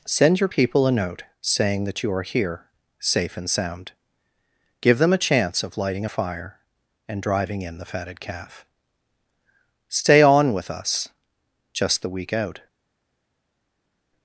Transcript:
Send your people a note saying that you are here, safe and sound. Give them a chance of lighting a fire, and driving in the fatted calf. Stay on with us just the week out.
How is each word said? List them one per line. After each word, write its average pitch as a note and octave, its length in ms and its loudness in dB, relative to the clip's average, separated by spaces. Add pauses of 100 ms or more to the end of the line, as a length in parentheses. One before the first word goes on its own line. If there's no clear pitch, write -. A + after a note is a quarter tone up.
Send E3+ 340 4
your G3 100 0
people C3+ 400 2
a C3 40 4
note F#2+ 320 -2 (180)
saying G2+ 420 0
that G2 200 -6
you G#2+ 80 -2
are F#2+ 100 -2
here, F#2+ 440 -4 (340)
safe - 360 -2
and F2+ 140 -8
sound. F2+ 420 -6 (920)
Give A#2+ 160 6
them E3 140 4
a F#3+ 60 4
chance A2 440 0
of - 160 -8
lighting G2 280 -4
a A2 40 -4
fire, F2+ 520 -6 (500)
and G2+ 140 -6
driving G2 400 0
in E2+ 160 -10
the F2+ 60 -12
fatted F2 360 -10
calf. F2+ 440 -12 (1200)
Stay - 320 6
on C#3+ 320 6
with F#2 160 -4
us - 400 -6 (640)
just - 300 -2
the F#2+ 60 -6
week F#2 240 -6
out. G#2+ 280 -4 (1600)